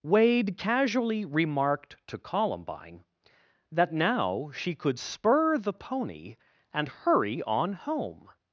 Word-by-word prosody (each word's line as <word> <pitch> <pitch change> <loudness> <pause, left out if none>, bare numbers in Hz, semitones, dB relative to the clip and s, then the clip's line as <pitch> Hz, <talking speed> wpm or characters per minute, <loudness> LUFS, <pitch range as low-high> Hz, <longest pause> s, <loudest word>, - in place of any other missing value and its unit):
Wade 215 +3 +4
casually 230 -1 +1
remarked 145 -3 0
to - - -9
Columbine 85 0 -4 0.7
that 170 +1 +2
now 150 - +1
she 175 +5 -4
could 140 -4 -2
spur 300 - +3
the 205 -1 -3
pony 110 - -7 0.4
and 150 0 -1
hurry 125 - +1
on 115 - 0
home. 295 - -6
170 Hz, 115 wpm, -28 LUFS, 140-230 Hz, 0.7 s, Wade